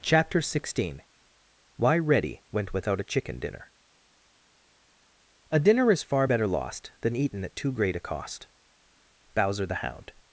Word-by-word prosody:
CHAPTER 160 +2 +4
sixteen 120 - -3 0.7
WHY 160 - +4
REDDY 150 -5 +2
WENT 100 -4 -3
WITHOUT 95 +1 -1
A - - -2
CHICKEN - - -3
DINNER - - -9 1.8
A 155 - +5
dinner 220 - +7
is 180 - +3
far 135 -1 +2
better 120 -5 +3
lost 90 - -4
Than 115 +1 -1
eaten 125 -8 -2
at 90 - -9
too 140 -2 -2
great 100 -7 0
a - - -5
cost. - - -8 0.9
Bowser 100 0 +1
the 90 -1 -4
Hound. - - -8
115 Hz, 145 wpm, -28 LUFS, 95-150 Hz, 1.8 s, dinner